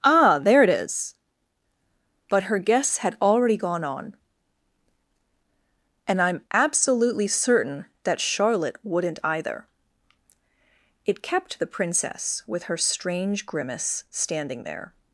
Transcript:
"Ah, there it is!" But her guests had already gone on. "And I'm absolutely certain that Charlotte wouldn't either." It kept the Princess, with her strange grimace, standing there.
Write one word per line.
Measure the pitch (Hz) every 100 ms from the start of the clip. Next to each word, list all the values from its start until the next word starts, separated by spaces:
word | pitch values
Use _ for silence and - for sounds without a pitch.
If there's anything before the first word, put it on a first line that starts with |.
"Ah, | 269 330 254 147
there | 175 269
it | 214
is!" | 123 85 - - _ _ _ _ _ _ _ _ _ _ _ _
But | 202
her | 190 208
guests | 190 240 277 -
had | 190 -
already | 196 226 240 214
gone | 185 170
on. | 151 135 - - _ _ _ _ _ _ _ _ _ _ _ _ _ _ _ _ _ _ -
"And | 185
I'm | 180 180 _
absolutely | 208 302 - - 247 240 214 202
certain | - - 233 113 143 - _
that | - 233
Charlotte | - - 208 214 147 -
wouldn't | 214 175 170 160
either." | 156 160 - - _ _ _ _ _ _ _ _ _ _ _ _ _ _ -
It | 190
kept | - 359 370 -
the | 165
Princess, | - 175 170 - - - - -
with | 175
her | - 170
strange | - - 180 180 190 202 -
grimace, | 151 147 123 - - -
standing | - - 156 143 127
there. | 82 78 - _ _